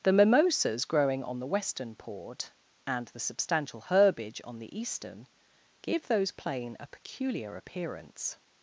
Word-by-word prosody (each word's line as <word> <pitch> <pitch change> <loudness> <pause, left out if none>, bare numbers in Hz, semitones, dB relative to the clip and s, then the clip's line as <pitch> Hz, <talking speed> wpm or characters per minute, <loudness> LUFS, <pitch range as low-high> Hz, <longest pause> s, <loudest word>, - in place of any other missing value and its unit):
The 190 - +6
mimosas 215 - +6
growing 135 -4 +2
on 125 0 -6
the 125 - -5
western 130 - -2
port, - - -9 0.4
and 125 -3 -2
the 120 - -16
substantial 140 -2 -1
herbage 185 - +5
on 120 -1 -11
the 115 - -12
eastern, 235 +2 -6 0.6
give 335 -2 -2
those 200 -5 +2
plain 120 -3 -6
a 145 - -12
peculiar 240 - -6
appearance. 175 -2 -7
145 Hz, 140 wpm, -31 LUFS, 120-205 Hz, 0.6 s, The